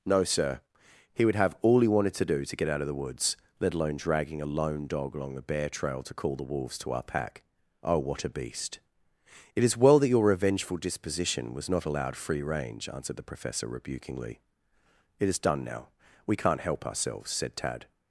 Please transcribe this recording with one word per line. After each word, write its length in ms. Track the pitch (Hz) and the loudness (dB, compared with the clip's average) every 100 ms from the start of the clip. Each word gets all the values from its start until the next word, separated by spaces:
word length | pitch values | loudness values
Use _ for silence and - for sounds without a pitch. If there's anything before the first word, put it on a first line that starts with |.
No, 180 | - 95 | 4 2
sir, 380 | 90 - 71 65 _ _ _ - _ | 2 0 0 -2 _ _ _ -20 _
he 120 | - | 2
would 100 | 113 | 2
have 200 | 104 95 - | 4 2 4
all 200 | 113 123 | 6 6
he 60 | 117 | 6
wanted 280 | 107 98 | 4 2
to 100 | - | 0
do 180 | 82 73 | 0 0
to 100 | 71 | -2
get 140 | - 78 | -2 -2
out 120 | 73 | 0
of 60 | 71 | -2
the 80 | |
woods, 420 | 71 67 62 - - _ _ | -4 -6 -2 -4 -4 _ _
let 160 | 90 | -2
alone 220 | 82 78 73 | 0 0 0
dragging 440 | 82 78 71 78 | 0 0 0 -6
a 60 | 73 | -4
lone 400 | 76 78 76 71 | 0 0 -2 -4
dog 260 | 76 67 | -4 -4
along 220 | 76 69 | -6 -8
the 60 | 67 | -8
bear 280 | 64 76 73 | -4 -4 -4
trail 320 | - 73 65 | -4 -4 -4
to 100 | - | -8
call 220 | - 78 | -4 -4
the 80 | 67 | -4
wolves 360 | 67 71 64 - | -4 -4 -4 -8
to 120 | - | -6
our 120 | 62 | -6
pack. 400 | - 76 58 - _ _ _ _ | -4 -4 -4 -12 _ _ _ _
Oh, 160 | - 82 | 0 2
what 260 | 67 69 | 2 -4
a 40 | 73 | -6
beast!" 500 | 73 60 - - - _ _ _ _ _ - - | -6 -8 -8 -10 -12 _ _ _ _ _ -20 -6
"It 80 | - | 2
is 140 | 120 117 | 2 8
well 220 | 131 147 | 8 8
that 100 | 139 | 6
your 160 | 123 | 6
revengeful 520 | 104 92 98 98 - 90 | 6 6 4 2 -2 -4
disposition 760 | 90 - 82 76 87 - 58 | -4 -4 -6 -2 -2 -2 -4
was 160 | 65 73 | -8 0
not 160 | 90 | 0
allowed 300 | 78 73 65 | 0 -2 -2
free 260 | 64 - 76 | -6 -4 -2
range," 480 | 71 76 62 55 - | 0 -4 -4 -8 -10
answered 260 | 69 - | -10 -8
the 140 | - - | -10 -10
Professor 380 | - - - 57 | -10 -8 -6 -6
rebukingly. 720 | 62 71 64 - 64 57 - _ _ _ _ _ _ _ _ | -8 -8 -10 -8 -8 -8 -12 _ _ _ _ _ _ _ _
"It 100 | 98 | -2
is 80 | 92 | 2
done 260 | - 73 | 0 0
now. 260 | 60 60 - _ _ _ | -4 -10 -14 _ _ _
We 100 | - | -2
can't 260 | 107 92 76 | 2 2 2
help 260 | - 73 58 | -2 -4 -4
ourselves," 420 | - 64 50 - | -4 -4 -6 -8
said 260 | - 62 | -6 -6
Tad. 300 | - 64 60 - _ _ | -4 -6 -6 -14 _ _